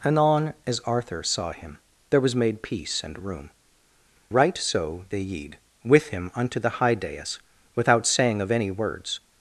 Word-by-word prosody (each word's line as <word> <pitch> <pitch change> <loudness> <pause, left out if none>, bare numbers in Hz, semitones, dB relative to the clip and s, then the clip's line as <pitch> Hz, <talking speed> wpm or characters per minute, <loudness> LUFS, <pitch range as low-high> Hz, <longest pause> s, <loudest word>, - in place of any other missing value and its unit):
Anon 150 +1 +4
as 125 -2 -1
Arthur 120 -9 -3
saw - - 0
him - - -15 0.3
there 145 - +6
was 135 -2 +1
made 110 -3 +1
peace - - -4
and 80 0 -12
room, 90 -7 -10 0.8
right - - +5
so 90 +4 -2
they 100 0 -4
yede 80 -7 -8 0.3
with 150 +5 +6
him 90 -2 -7
unto 120 +1 -2
the 120 - +1
high 120 -2 +5
dais, - - -7 0.4
without 120 -1 +4
saying 120 -3 +4
of 100 - -3
any 115 -4 +1
words. 95 - -5
115 Hz, 165 wpm, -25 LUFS, 95-125 Hz, 0.8 s, there